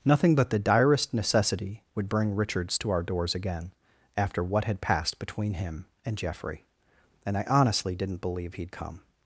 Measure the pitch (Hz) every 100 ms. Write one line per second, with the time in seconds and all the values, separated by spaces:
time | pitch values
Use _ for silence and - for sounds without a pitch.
0 | 139 147 175 147 123 107 107 110 135 143
1 | - 113 - 113 101 95 98 107 _ -
2 | 101 110 107 98 104 92 87 - 110 90
3 | 87 90 87 90 95 85 87 _ _ _
4 | _ - 98 - 90 104 107 98 - 82
5 | 82 - - - 104 85 90 78 - _
6 | - 104 85 - - - _ _ _ _
7 | _ _ - 101 - 139 127 - 95 90
8 | 95 90 92 90 87 95 87 - 82 82
9 | _ _